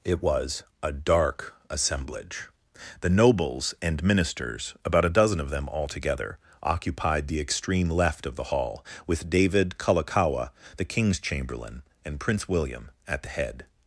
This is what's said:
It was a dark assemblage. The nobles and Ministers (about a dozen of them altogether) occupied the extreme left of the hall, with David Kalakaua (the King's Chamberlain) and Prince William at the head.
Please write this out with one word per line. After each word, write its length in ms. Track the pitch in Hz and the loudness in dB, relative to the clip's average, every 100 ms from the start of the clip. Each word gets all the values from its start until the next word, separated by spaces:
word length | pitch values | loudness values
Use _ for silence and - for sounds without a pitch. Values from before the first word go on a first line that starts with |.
It 200 | - 85 | 0 0
was 400 | 85 69 65 - - _ | 2 0 -2 -8 -12 _
a 100 | 76 | -6
dark 600 | 71 73 85 73 - - - _ | -4 4 4 4 -2 -14 -18 _
assemblage. 800 | - - 71 65 - 90 - - _ _ - - - | -2 0 -2 -6 -10 -10 -12 -14 _ _ -20 -18 -4
The 80 | 90 | 2
nobles 680 | 95 120 104 73 64 - - | 8 8 6 0 -2 -6 -4
and 200 | 85 76 | -2 0
Ministers 720 | 90 98 76 - 60 55 - - | 2 4 2 -2 -8 -8 -10 -8
(about 220 | - 85 | 2 2
a 80 | 85 | 4
dozen 260 | 95 107 87 | 4 4 2
of 120 | 69 | -2
them 180 | 71 69 | -4 -4
altogether) 680 | 78 76 - 71 67 50 - _ - | -4 -4 -4 -4 -4 -6 -10 _ -6
occupied 640 | - 87 - - 85 78 71 | -2 -2 -2 -2 0 0 0
the 120 | 76 | -4
extreme 480 | 73 - - 92 85 | -2 -4 0 2 2
left 380 | 82 85 - | 2 2 0
of 100 | - | -8
the 140 | 62 62 | -8 -4
hall, 380 | 69 62 53 - - - | -2 -2 -8 -14 -14 -4
with 220 | 85 82 | -2 2
David 460 | 90 95 98 92 - | 4 6 4 2 0
Kalakaua 760 | - 90 80 104 82 64 60 _ - - | 2 2 2 2 2 0 -4 _ -20 -8
(the 80 | |
King's 340 | 92 - 107 92 | -4 2 2 0
Chamberlain) 640 | - 71 62 58 57 62 - _ | -2 -4 -4 -8 -10 -12 -16 _
and 120 | - 71 | -10 -6
Prince 300 | - 107 - | -2 -2 0
William 440 | 87 69 58 57 _ - | 0 0 -6 -14 _ -8
at 140 | 65 | -8
the 60 | - | -6
head. 380 | - 60 60 - _ | -6 -6 -6 -18 _